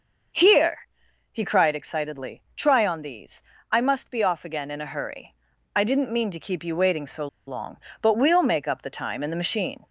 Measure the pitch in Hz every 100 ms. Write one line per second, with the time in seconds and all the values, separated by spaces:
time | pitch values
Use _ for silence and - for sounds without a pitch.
0 | _ _ _ - 370 370 160 - - _
1 | _ _ _ - 196 196 160 147 - 156
2 | 151 139 131 113 _ - 294 262 202 165
3 | 147 113 - - _ - _ 233 262 269
4 | - 240 196 170 165 151 143 147 151 151
5 | 120 - - _ _ _ _ 202 208 269
6 | 269 233 220 170 - 175 170 160 185 160
7 | 147 - 147 _ - 123 110 - - -
8 | 220 220 285 349 277 160 147 131 135 -
9 | 123 113 147 170 175 220 165 - -